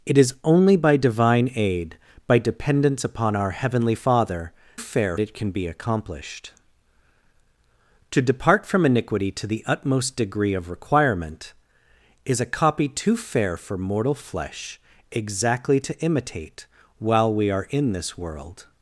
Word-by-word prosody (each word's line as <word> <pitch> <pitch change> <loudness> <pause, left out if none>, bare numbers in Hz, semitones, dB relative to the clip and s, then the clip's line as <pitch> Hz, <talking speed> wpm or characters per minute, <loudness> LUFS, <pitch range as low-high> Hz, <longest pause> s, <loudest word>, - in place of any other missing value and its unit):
It 145 - 0
is 135 -2 +7
only 185 +5 +7
by 155 -4 +5
divine 120 -1 +3
aid, 90 -7 -2 0.3
by 120 - +6
dependence 140 +4 0
upon 110 -2 -2
our 100 -1 -1
heavenly 115 +2 0
Father, 110 -9 0 0.3
fair - - -2
it 105 0 -2
can 105 -5 -6
be 90 -2 -4
accomplished. 100 - -7 1.6
'To 145 - +2
depart 200 +10 +3
from 195 -4 +2
iniquity 110 -7 +1
to 100 +3 -8
the 110 +1 -4
utmost 130 -3 -1
degree 105 -3 -1
of 90 -2 -6
requirement, 90 - 0 0.7
is 130 -2 0
a 125 - -4
copy 155 -2 +2
too 200 - 0
fair 110 - -2
for 100 +2 -9
mortal 105 +10 -2
flesh - - -10 0.3
exactly 120 +5 0
to 140 +1 -8
imitate, 140 - -4 0.3
while 110 0 +2
we 105 -1 0
are 95 0 -3
in 140 -4 0
this 90 -2 -6
world. 80 -5 -12
115 Hz, 140 wpm, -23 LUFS, 100-140 Hz, 1.6 s, is